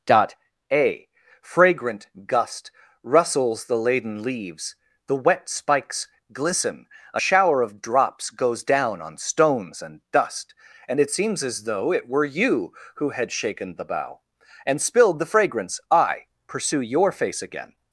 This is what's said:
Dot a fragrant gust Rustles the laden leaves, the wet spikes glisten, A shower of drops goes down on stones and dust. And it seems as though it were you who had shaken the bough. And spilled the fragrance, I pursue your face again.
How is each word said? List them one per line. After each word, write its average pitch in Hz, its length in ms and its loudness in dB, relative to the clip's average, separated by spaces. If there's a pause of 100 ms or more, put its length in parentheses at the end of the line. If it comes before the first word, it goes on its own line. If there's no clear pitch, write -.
Dot 110 280 4 (360)
a 135 360 0 (360)
fragrant 123 640 2 (180)
gust - 460 -2 (320)
Rustles 131 640 2
the 120 120 0
laden 113 460 -2
leaves, 107 520 -8 (300)
the 139 100 0
wet 151 320 2
spikes - 600 -2 (260)
glisten, 123 540 -4 (260)
A 117 80 0
shower 170 440 4
of 104 180 -6
drops 120 500 0
goes 120 320 -2
down 127 380 0
on 78 180 -14
stones 120 640 0
and 78 180 -16 (120)
dust. - 420 -2 (320)
And 127 140 -2
it 139 100 2
seems 185 320 -4
as 113 220 -8
though 110 280 -2
it 151 140 -2
were 139 180 -2
you 147 500 -2 (200)
who 147 140 -4
had 117 240 -6
shaken 98 420 -8
the 87 100 -10
bough. 76 360 -8 (440)
And 139 160 -2
spilled 208 380 4
the 160 80 -4
fragrance, 120 540 -2 (100)
I 139 360 2 (200)
pursue 143 340 -4
your 147 300 0
face 101 320 -6
again. 76 320 -12 (180)